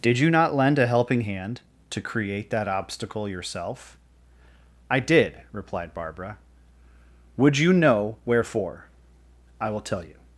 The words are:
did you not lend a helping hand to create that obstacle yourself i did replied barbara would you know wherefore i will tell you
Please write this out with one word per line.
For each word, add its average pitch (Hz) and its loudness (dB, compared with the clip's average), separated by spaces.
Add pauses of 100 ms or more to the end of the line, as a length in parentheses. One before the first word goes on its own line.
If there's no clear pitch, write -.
did 120 2
you 156 2
not 160 2
lend 139 2
a 123 4
helping 120 0
hand 104 -8 (300)
to 104 -6
create 104 -6
that 110 -2
obstacle 98 -8
yourself 92 -10 (920)
i 131 2
did 123 4 (180)
replied 87 -8
barbara 87 -12 (1000)
would 139 4
you 170 4
know 113 4
wherefore 113 -2 (760)
i 107 -4
will 104 -4
tell 92 -8
you 76 -20 (240)